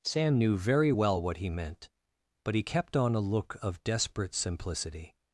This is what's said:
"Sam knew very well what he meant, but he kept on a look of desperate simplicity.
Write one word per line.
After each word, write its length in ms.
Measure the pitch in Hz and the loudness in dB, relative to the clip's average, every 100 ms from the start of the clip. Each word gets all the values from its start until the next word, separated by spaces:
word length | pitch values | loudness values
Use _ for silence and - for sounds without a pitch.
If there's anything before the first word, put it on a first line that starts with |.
"Sam 360 | - 156 156 131 | -2 0 2 4
knew 180 | 110 98 | 4 4
very 340 | 98 139 156 | 2 4 4
well 300 | 113 104 95 | 4 4 2
what 180 | 87 85 | -2 -4
he 120 | 95 | -4
meant, 400 | 85 80 82 - _ _ _ _ _ | -4 -8 -10 -18 _ _ _ _ _
but 120 | - | -2
he 80 | 107 | -2
kept 340 | - 170 - 143 | 0 -4 -2 0
on 180 | 120 | 2
a 60 | 113 | 2
look 380 | 101 107 - - | 2 0 -2 -6
of 240 | 104 90 | -6 -4
desperate 500 | - 113 - - 92 | -4 -2 -2 -4 -6
simplicity. 800 | - 95 87 92 82 - 80 87 _ _ | -4 -4 -4 -6 -6 -8 -10 -16 _ _